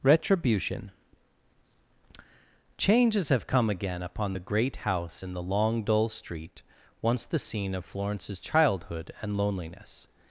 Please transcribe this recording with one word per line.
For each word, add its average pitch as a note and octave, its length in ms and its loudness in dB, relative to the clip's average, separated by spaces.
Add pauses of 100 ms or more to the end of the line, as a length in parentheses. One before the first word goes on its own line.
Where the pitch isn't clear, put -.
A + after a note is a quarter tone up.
Retribution A#2 840 2 (1900)
Changes G#3+ 540 4
have B2+ 160 2
come A#2 240 2
again F#2 320 -2
upon F#2+ 320 -2
the F#2+ 80 -4
great G#2+ 380 0
house F2+ 480 -2
in F#2 100 -6
the F2+ 80 -4
long G#2+ 440 0
dull A2 260 2
street, - 500 -8 (400)
once A#2+ 240 0
the D#3+ 140 -2
scene G2 360 -2
of F#2 80 -4
Florence's G2+ 560 -4
childhood G2 720 0 (120)
and G#2 160 -2
loneliness. F#2+ 680 -4 (240)